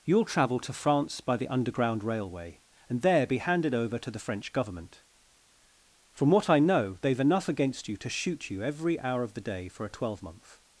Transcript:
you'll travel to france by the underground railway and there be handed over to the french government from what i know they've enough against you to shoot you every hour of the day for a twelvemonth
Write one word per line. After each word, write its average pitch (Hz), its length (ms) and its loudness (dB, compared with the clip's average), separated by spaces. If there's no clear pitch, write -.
you'll 208 220 4
travel 127 360 2
to - 120 -10
france - 480 0
by 123 160 0
the 127 100 -4
underground 117 560 0
railway 90 560 -6
and 120 140 -2
there 170 240 6
be 131 100 2
handed 160 380 2
over 117 240 -2
to - 100 -8
the 110 100 -8
french 104 320 -6
government 92 520 -6
from 143 200 2
what 202 180 4
i 160 80 6
know 143 440 2
they've 131 180 0
enough 165 280 2
against 139 400 -2
you 104 100 -6
to - 120 -10
shoot - 400 -4
you 98 140 -6
every 156 360 -2
hour 127 220 -2
of 113 140 -6
the 117 60 -8
day 92 280 -6
for - 160 -10
a 104 40 -10
twelvemonth 98 720 -10